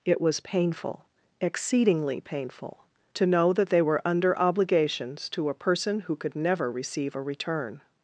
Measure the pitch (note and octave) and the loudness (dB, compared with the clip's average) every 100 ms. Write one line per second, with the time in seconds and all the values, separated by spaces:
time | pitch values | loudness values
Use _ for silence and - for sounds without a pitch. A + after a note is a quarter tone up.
0 | - E3+ E3 D3 - F#3 F3 D#3+ C#3 - | 0 2 2 -2 -4 0 0 -2 -8 -10
1 | _ _ _ _ F3+ - - B3 A3 D#3+ | _ _ _ _ -4 -4 0 2 4 2
2 | C#3+ B2+ - D3 B2+ - - - _ _ | 0 -4 -6 -8 -8 -10 -14 -14 _ _
3 | _ - F#3 F3 F3 F#3 G3 F3 D#3 D3+ | _ 0 2 4 4 2 2 4 4 2
4 | F3 F3 F#3 F3+ F3+ F3+ F#3 F3 D3+ - | 0 2 2 2 2 2 2 2 2 -2
5 | A#2+ C#3+ - - D3 C#3 - F3 G#3+ G#3 | -8 -10 -8 -4 -4 -2 0 0 0 -4
6 | F3+ D3+ D#3 D3+ E3 F3+ B2 A#2+ C3 - | -4 -4 -4 -2 -2 0 -2 -4 -6 -6
7 | C#3 C#3 C#3 C#3 - D#3+ A#2+ C#3 _ _ | -4 -6 -8 -6 -4 -4 -6 -10 _ _